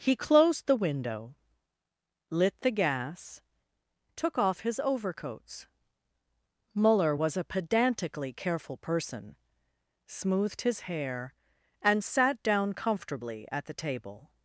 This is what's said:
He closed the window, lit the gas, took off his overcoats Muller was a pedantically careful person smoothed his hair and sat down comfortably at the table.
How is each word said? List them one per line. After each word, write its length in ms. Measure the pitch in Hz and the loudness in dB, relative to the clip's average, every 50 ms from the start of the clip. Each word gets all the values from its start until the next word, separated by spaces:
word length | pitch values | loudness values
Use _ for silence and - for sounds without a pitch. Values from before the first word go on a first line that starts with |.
He 140 | - 262 262 | 2 2 0
closed 500 | - - - 302 302 320 339 320 - - | 0 2 6 8 8 8 8 4 0 2
the 100 | - 269 | 2 2
window, 600 | 226 202 160 143 139 123 120 110 107 113 120 143 _ _ _ _ _ _ _ _ _ _ _ _ _ _ _ _ _ _ _ | 4 2 -2 -2 -2 -4 -4 -4 -6 -8 -12 -18 _ _ _ _ _ _ _ _ _ _ _ _ _ _ _ _ _ _ _
lit 300 | 160 165 180 196 _ _ | 0 2 2 2 _ _
the 100 | - 254 | -2 0
gas, 720 | 226 202 180 147 135 127 120 139 180 - - - - - _ _ _ _ _ _ _ _ _ _ _ _ _ _ _ | 2 2 2 2 2 0 -2 -4 -8 -12 -16 -20 -20 -20 _ _ _ _ _ _ _ _ _ _ _ _ _ _ _
took 200 | - - 330 _ | -4 -4 -2 _
off 260 | 269 214 190 180 - | 2 2 2 0 0
his 180 | - 226 220 - | -4 -4 -2 0
overcoats 880 | - 269 269 247 208 190 165 - - 135 110 - _ - - - - _ _ _ _ _ _ _ _ _ _ _ _ _ _ _ _ _ _ _ _ _ _ | -2 -2 -2 -2 -2 -6 -6 -6 -8 -8 -8 -10 _ -18 -18 -18 -18 _ _ _ _ _ _ _ _ _ _ _ _ _ _ _ _ _ _ _ _ _ _
Muller 420 | 208 214 220 220 202 170 156 147 | 4 4 6 6 6 4 2 2
was 220 | 143 156 160 - | 2 0 0 0
a 80 | 190 165 | -2 -6
pedantically 880 | _ - 190 170 - 226 226 240 262 233 - 185 160 - 151 139 131 | _ -4 -6 -2 0 2 2 2 2 0 -2 -6 -6 -6 -6 -6 -6
careful 460 | 120 - - 180 170 - - - 135 | -8 -4 -2 -2 -2 -2 -4 -8 -12
person 580 | - - - 165 165 - - - 107 110 120 143 _ _ _ _ _ _ _ _ _ _ _ _ _ _ | -10 -4 -2 -2 -2 -2 -4 -10 -12 -12 -14 -20 _ _ _ _ _ _ _ _ _ _ _ _ _ _
smoothed 540 | - - - - 190 185 190 202 208 - - | -18 -14 -6 -2 0 0 0 0 -2 -4 -2
his 200 | - 240 220 - - | -2 -2 -2 -2 -8
hair 460 | - 175 156 143 131 127 123 123 135 _ _ _ _ _ _ _ _ _ _ | -8 -6 -4 -4 -4 -6 -6 -8 -10 _ _ _ _ _ _ _ _ _ _
and 200 | - 208 208 214 | 2 2 2 2
sat 400 | 196 - - 269 254 269 285 - _ | 0 0 2 2 2 2 2 0 _
down 320 | 226 208 202 202 202 196 | 0 2 2 0 -2 -4
comfortably 760 | - - 226 214 190 - - 151 117 120 117 113 107 107 - | -2 -2 -2 -2 -2 -4 -8 -8 -6 -6 -8 -8 -8 -10 -8
at 160 | 131 143 - | -8 -8 -6
the 80 | - 147 | -8 -10
table. 580 | - - 156 131 120 - 101 101 107 131 _ _ _ | -6 -4 -4 -4 -6 -8 -12 -14 -14 -20 _ _ _